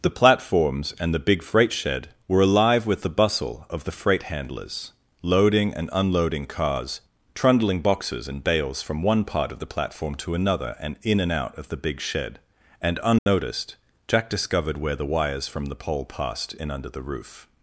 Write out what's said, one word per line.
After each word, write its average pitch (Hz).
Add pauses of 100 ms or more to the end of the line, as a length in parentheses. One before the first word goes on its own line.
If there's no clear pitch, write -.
The -
platforms 80
and 85
the 78
big 95
freight 113
shed 65 (220)
were 92
alive 107
with 101
the 98
bustle 78
of 82
the 82
freight 95
handlers, 67 (300)
loading 104
and 80
unloading 85
cars, 67 (340)
trundling 110
boxes 76
and 69
bales 73
from 78
one 107
part 73
of 67
the -
platform -
to 85
another 87
and 76
in 107
and 87
out 69
of 76
the 78
big 69
shed; - (420)
and 85
unnoticed, 98 (320)
Jack 113
discovered 78
where 73
the 73
wires 71
from 73
the 69
pole 71
passed -
in 76
under 67
the 65
roof. 64 (140)